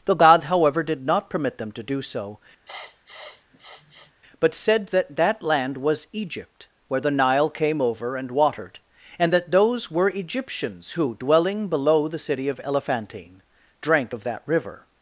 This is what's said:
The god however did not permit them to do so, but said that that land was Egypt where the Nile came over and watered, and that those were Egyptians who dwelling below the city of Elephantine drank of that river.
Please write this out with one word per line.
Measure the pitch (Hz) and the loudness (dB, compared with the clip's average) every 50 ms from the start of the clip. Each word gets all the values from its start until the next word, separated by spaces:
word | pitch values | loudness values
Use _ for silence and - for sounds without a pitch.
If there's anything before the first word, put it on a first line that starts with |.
| _ | _
The | - 190 | 0 4
god | 160 170 160 165 165 139 | 6 8 8 8 6 4
however | 143 180 180 160 147 139 165 | 0 2 4 4 4 2 2
did | 156 151 156 135 131 | -2 -2 -4 -4 -2
not | 139 165 202 - - | -2 -2 -2 -2 -4
permit | - 175 143 127 - | -4 -2 -2 -2 -4
them | - 113 107 - | -6 -10 -10 -8
to | - 107 | -12 -6
do | - 139 139 | -6 -4 -4
so, | 131 - - 123 104 101 107 - _ - - _ _ - - - - - _ _ _ _ - - - - - _ _ _ _ _ - - - - _ _ _ - - _ _ _ _ - - _ | -2 -4 -4 -4 -6 -8 -12 -16 _ -20 -20 _ _ -20 -18 -18 -18 -20 _ _ _ _ -20 -20 -20 -20 -20 _ _ _ _ _ -20 -20 -20 -20 _ _ _ -20 -20 _ _ _ _ -20 -4 _
but | - 160 - | 0 2 2
said | - - 214 220 226 202 | 2 2 4 2 2 0
that | - - 185 - - 143 | 0 0 0 0 0 0
that | 156 160 196 220 - - | 0 0 0 0 -2 -2
land | 156 156 143 127 131 139 | 0 0 0 0 -4 -6
was | 131 131 151 156 - - _ - | -2 0 0 0 0 -4 _ -8
Egypt | 214 214 160 - 107 87 _ _ _ - _ _ _ _ | -10 -8 -8 -8 -12 -12 _ _ _ -20 _ _ _ _
where | _ 135 131 | _ -4 -2
the | 123 147 | 0 0
Nile | 143 139 131 131 131 139 151 151 | 2 2 2 4 4 2 2 0
came | - - 156 151 156 151 | 0 -2 -2 0 0 0
over | 131 120 113 107 120 123 135 | 0 0 0 -2 -6 -6 -6
and | 131 135 123 | -6 -8 -4
watered, | 123 139 151 143 - - 95 90 - - _ _ _ _ - - - - | 0 2 2 2 2 -4 -14 -16 -18 -20 _ _ _ _ -20 -20 -2 0
and | 175 170 | 2 2
that | 170 175 175 156 | 2 0 0 2
those | 156 185 208 226 247 233 - - | 4 4 4 4 2 -2 -4 -2
were | 156 165 185 196 | 0 0 0 0
Egyptians | - 196 185 160 - 262 262 - - - - 117 98 87 87 - - | 0 -4 -8 -4 -6 -6 -6 -4 -6 -4 -4 -6 -6 -8 -10 -8 -2
who | 170 156 127 110 | -2 -2 -2 -2
dwelling | - 123 131 156 165 170 190 202 214 214 | -4 0 4 4 4 4 2 -4 -4 -4
below | 185 160 143 135 147 160 156 147 | -4 -2 0 2 4 4 4 2
the | 156 156 | 0 -2
city | 147 - - 143 127 135 139 | -4 -2 -2 -2 -2 -2 -4
of | 135 - | -4 -4
Elephantine | - 147 139 139 - - 131 117 107 - - 101 85 90 92 95 _ _ _ _ _ _ _ _ | -6 -2 -4 -2 -2 -2 -4 -4 -4 -10 -14 -16 -16 -18 -20 -20 _ _ _ _ _ _ _ _
drank | - 139 160 147 127 107 - | 0 2 2 2 2 -2 -8
of | 110 104 | -6 -6
that | 123 113 - _ | -6 -6 -6 _
river. | 139 160 165 117 98 82 - _ _ _ _ | -2 -2 -2 -2 -4 -14 -16 _ _ _ _